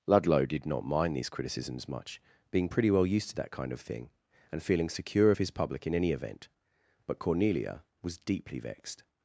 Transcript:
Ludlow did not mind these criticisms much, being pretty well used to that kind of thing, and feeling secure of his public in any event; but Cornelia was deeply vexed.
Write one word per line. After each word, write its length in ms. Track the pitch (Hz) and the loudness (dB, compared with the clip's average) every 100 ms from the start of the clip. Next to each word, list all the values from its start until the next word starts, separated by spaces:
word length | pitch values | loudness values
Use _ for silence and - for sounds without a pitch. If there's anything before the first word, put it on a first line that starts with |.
| - | 6
Ludlow 380 | 101 82 73 | 4 6 4
did 200 | 67 73 | 2 -2
not 200 | 76 65 | -2 -4
mind 300 | 57 76 85 | 0 0 2
these 140 | 71 62 | 0 -4
criticisms 580 | - 64 - 65 64 67 | -6 -6 -6 -8 -8 -8
much, 340 | 65 - - _ _ _ | -10 -10 -18 _ _ _
being 200 | 95 90 | -2 0
pretty 220 | - 110 | 2 4
well 160 | 95 92 | 4 4
used 240 | 104 - | 2 -2
to 60 | - | -8
that 160 | - | -8
kind 200 | - 64 | -8 -6
of 80 | 62 | -8
thing, 300 | - 57 60 _ _ _ _ | -8 -10 -10 _ _ _ _
and 100 | 76 | -8
feeling 280 | - 87 82 | 0 2 2
secure 420 | - - 104 107 | -4 -2 4 6
of 80 | 101 | 6
his 140 | 92 | 0
public 360 | - 69 67 80 | -2 -4 -4 -2
in 80 | 85 | 0
any 160 | 87 | 2
event; 380 | 67 57 - - _ _ _ _ _ - | 0 -4 -10 -20 _ _ _ _ _ -10
but 100 | - | -4
Cornelia 680 | 90 85 107 80 50 53 _ _ | 0 2 2 2 -4 -10 _ _
was 160 | 87 85 | -10 -8
deeply 420 | - 95 - 67 | -4 -4 -4 -10
vexed. 460 | 57 - - - _ _ | -8 -12 -14 -16 _ _